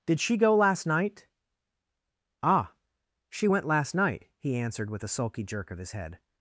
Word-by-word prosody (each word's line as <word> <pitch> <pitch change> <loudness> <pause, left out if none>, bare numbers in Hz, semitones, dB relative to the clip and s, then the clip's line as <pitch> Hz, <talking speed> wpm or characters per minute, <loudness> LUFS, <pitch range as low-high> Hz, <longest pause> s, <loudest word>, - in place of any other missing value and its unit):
"Did 165 -2 +2
she 235 - +2
go 220 -1 +6
last 195 -3 +4
night? 170 +6 -1 1.2
Ah! - - +3 0.6
She 215 - -1
went 200 -3 +3
last 150 -3 +1
night," 195 +2 0
he 135 -4 -3
answered 115 -3 -4
with 105 0 -9
a - - -6
sulky 115 0 -4
jerk 100 -1 -8
of 90 - -10
his 90 +2 -11
head. 90 -5 -11
145 Hz, 180 wpm, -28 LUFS, -, 1.2 s, go